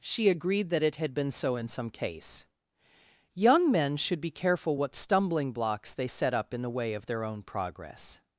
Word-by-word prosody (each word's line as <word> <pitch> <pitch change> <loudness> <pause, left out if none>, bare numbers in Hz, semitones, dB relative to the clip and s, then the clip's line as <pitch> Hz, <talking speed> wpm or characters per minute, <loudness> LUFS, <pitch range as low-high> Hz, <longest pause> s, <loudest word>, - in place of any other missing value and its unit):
She 225 -4 +3
agreed 185 +2 0
that 160 -3 +2
it 155 -2 +3
had 155 -3 -3
been 140 +1 -1
so 130 -1 -1
in 115 -1 -5
some 115 -1 -7
case. 80 -5 -8 0.9
Young 260 - +7
men 145 - +2
should 165 +4 0
be 165 +2 -5
careful 175 -3 +1
what 140 -1 -2
stumbling 170 -9 +1
blocks 110 -2 -3
they 130 -1 -3
set 125 +1 -1
up 110 +1 -2
in 120 0 -4
the 120 - -3
way 120 -3 -3
of 105 +1 -8
their 115 -2 -3
own 110 -2 -7
progress. - - -8
140 Hz, 200 wpm, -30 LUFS, 120-175 Hz, 0.9 s, Young